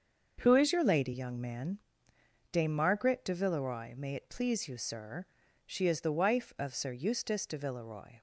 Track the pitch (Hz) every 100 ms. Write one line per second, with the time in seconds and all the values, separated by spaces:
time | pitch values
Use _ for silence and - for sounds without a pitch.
0 | _ _ _ - - 269 294 349 277 156
1 | 131 123 127 123 120 117 147 202 _ _
2 | _ _ _ _ _ 175 160 151 160 202
3 | 254 254 - 175 196 160 131 117 117 123
4 | 139 139 _ - 247 226 - 123 - 113
5 | 107 139 185 _ _ _ - - 180 160
6 | 160 151 196 247 - - 143 - 135 123
7 | 170 247 - 214 - 147 139 123 113 107
8 | - 113